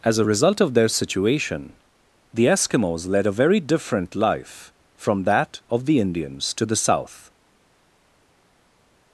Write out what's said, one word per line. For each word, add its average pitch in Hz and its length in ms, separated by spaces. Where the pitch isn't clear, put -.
As 113 140
a 110 80
result 110 380
of 156 120
their 113 140
situation 98 840
the 117 120
Eskimos 98 640
led 98 180
a 104 60
very 147 280
different 127 560
life 92 560
from 98 280
that 104 460
of 120 160
the 147 140
Indians 82 540
to - 120
the 110 100
south. - 560